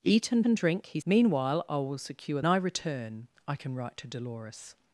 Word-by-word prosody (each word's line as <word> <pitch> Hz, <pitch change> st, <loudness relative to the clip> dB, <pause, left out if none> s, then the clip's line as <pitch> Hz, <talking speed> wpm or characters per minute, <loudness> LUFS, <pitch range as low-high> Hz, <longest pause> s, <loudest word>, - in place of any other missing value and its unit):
"Eat 225 Hz, +3 st, +4 dB
and 235 Hz, -2 st, +5 dB
and 235 Hz, -1 st, +5 dB
drink," 180 Hz, -2 st, 0 dB
he. 155 Hz, -, -5 dB
"Meanwhile 175 Hz, -, +4 dB
I 145 Hz, -, -3 dB
will 140 Hz, 0 st, -3 dB
secure 145 Hz, +1 st, -6 dB
I 175 Hz, +2 st, +6 dB
return, 140 Hz, -12 st, -3 dB, 0.2 s
I 145 Hz, -, -3 dB
can 140 Hz, -3 st, -8 dB
write 125 Hz, -1 st, -8 dB
to -, -, -11 dB
Dolores." 115 Hz, -2 st, -11 dB
145 Hz, 195 wpm, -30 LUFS, 130-180 Hz, 0.2 s, I